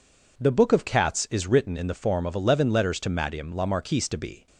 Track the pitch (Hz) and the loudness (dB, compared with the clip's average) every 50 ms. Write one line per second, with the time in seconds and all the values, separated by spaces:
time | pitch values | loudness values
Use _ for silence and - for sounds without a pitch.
0 | _ _ _ _ _ _ _ _ 120 139 123 160 233 - - 175 - - - 120 | _ _ _ _ _ _ _ _ 0 0 4 4 4 4 4 2 2 2 2 2
1 | 92 78 - - - - - 104 87 90 113 139 - - 87 80 87 90 87 - | 2 2 -2 -4 -6 -4 -4 -4 0 2 2 2 2 0 -6 -4 -4 -4 -6 -2
2 | - 113 95 87 85 87 85 101 95 113 143 147 147 123 107 113 101 92 85 - | -2 0 0 0 -2 -2 -4 0 2 2 2 4 2 2 2 2 0 0 -2 -4
3 | - 104 87 82 76 73 78 76 73 80 85 90 92 95 95 90 - - 160 120 | -4 -2 -2 -2 -2 -4 -6 -8 -10 -8 -4 -4 -2 -2 -2 -4 -2 -2 -4 -4
4 | - - - 78 - - - - _ _ _ | -2 -4 -6 -6 -8 -10 -12 -16 _ _ _